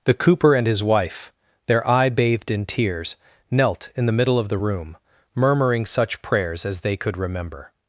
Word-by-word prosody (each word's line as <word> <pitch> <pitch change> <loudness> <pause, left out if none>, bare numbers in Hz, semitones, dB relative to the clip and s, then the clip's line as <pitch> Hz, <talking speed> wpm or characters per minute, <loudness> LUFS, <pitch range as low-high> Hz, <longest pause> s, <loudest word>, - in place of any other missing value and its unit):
The 130 - +5
cooper 155 0 +5
and 125 -3 +1
his 110 -2 +1
wife, 105 -5 -1 0.4
their 115 -1 +2
eye 130 +2 +4
bathed 115 -2 0
in 105 -2 -2
tears, 95 -6 -2 0.4
knelt 125 -8 +1
in 125 -2 -1
the - - +2
middle 125 +2 +2
of 110 -3 -4
the 105 - -2
room, 95 -6 -5 0.4
murmuring 130 -3 +2
such - - 0
prayers 85 +1 -2
as 100 -2 -4
they 100 +2 -2
could 90 - -5
remember. 90 -3 -8
110 Hz, 185 wpm, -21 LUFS, 95-125 Hz, 0.4 s, The